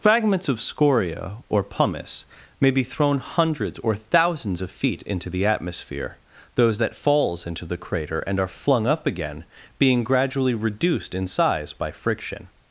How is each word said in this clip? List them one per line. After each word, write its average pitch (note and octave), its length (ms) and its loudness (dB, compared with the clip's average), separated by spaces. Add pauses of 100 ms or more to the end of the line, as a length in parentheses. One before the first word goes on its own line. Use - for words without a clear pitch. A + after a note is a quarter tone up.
Fragments G#3+ 480 4
of A#2 100 0
scoria G2+ 880 0
or G2+ 160 0
pumice - 640 -2 (340)
may C3+ 120 6
be C3 120 0
thrown C#3+ 360 0
hundreds D#3 600 -2
or A2 160 2
thousands D#3+ 640 0
of F2+ 120 -4
feet G#2+ 320 -2
into F#2 260 -4
the F#2 160 0
atmosphere, E2 720 -4 (380)
those A2+ 240 4
that A2+ 160 0
falls C3 500 0
into F2 220 -6
the F2 100 -4
crater D#2+ 440 -4
and F#2+ 180 -2
are F#2+ 80 0
flung A#2 400 0
up C#3+ 180 0
again D#2+ 400 -4 (320)
being B2+ 260 4
gradually C3 520 0
reduced A2 580 -2
in F#2+ 140 -2
size F2 440 0
by D#2 200 -4
friction. - 560 -6 (220)